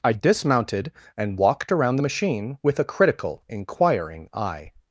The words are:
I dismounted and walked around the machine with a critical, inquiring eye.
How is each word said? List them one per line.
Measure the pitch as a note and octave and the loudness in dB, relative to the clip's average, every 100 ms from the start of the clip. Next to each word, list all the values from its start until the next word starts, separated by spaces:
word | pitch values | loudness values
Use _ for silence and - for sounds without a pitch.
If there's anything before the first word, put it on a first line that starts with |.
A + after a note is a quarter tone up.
I | A#2+ | 0
dismounted | A2 D#3+ G#3+ D3+ B2 A2+ G2+ C3+ - - | 2 2 2 2 2 2 -4 -4 -12 -18
and | - G#2 F#2+ | -6 -4 2
walked | G2 C#3 - | 2 2 -2
around | F3 B2 C3 | 2 2 2
the | |
machine | C#3+ - G3+ A2+ G#2+ C#3+ | 0 -2 -2 -2 -6 -2
with | C#3+ C#3+ | 0 0
a | |
critical, | C#3+ - F#3 - F2 C#2 _ | -4 2 2 2 -8 -8 _
inquiring | G#2+ G2 - F3 A2+ D#2+ D#2+ D#2+ | -12 -10 2 2 2 -4 -12 -12
eye. | G#2+ G2+ D#2 D#2 _ _ | -6 -6 -6 -14 _ _